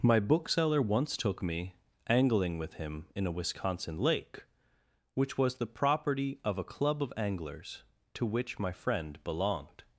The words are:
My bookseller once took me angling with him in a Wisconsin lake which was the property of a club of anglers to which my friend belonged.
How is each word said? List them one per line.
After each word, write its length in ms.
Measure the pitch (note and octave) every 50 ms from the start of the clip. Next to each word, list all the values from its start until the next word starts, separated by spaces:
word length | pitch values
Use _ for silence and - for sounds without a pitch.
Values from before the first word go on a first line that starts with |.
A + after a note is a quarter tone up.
| -
My 160 | A#2+ A#2 A2
bookseller 640 | G2+ G2+ D3 F3 E3 - - E3+ D#3+ D#3 D3+ D3
once 340 | B2+ G2+ G#2 A#2 D3+ - -
took 280 | - - G#2+ F#2 -
me 320 | - F2 E2 E2+ F2 F#2 - _ _ _ _ _ _ -
angling 480 | A#2 B2+ C3+ C3 A#2 G2+ F#2 F2 E2+
with 180 | E2 D#2+ D#2 -
him 320 | - D#2+ D2+ D#2 D#2 D#2 - _
in 120 | G2+ G2
a 40 | F2+
Wisconsin 680 | E2 F2 E2+ - - - - F#2+ F2+ F2 - - D#2 D#2+
lake 460 | G#2+ D#3 E3 - - _ - - - _ _ _ _ _ _ _ _ _ _ _ _ _ _
which 220 | C3 C3+ C3+ -
was 200 | - C3+ B2+ -
the 100 | - A#2+
property 760 | A2+ - - C#3+ C#3 D3 D3+ - D3 C#3 C#3 C#3 C#3 - -
of 160 | - G#2+ F#2+ F#2+
a 60 | F2+
club 380 | - - - C#3+ D3 D3+ D3
of 100 | C#3+ B2 - -
anglers 640 | G#2+ G2+ G2 F2 E2 D2 D2+ D#2 - - - - - _ _ _ _ _ _
to 100 | - B2
which 340 | A2 G#2 A#2 B2+ - - -
my 140 | G2+ F#2
friend 500 | F2+ - - B2+ A#2 F2+ D#2+ D#2 D2 - _
belonged. 600 | E2+ D#2+ E2 F#2 G#2 G2 D2+ C#2+ - - - - _ _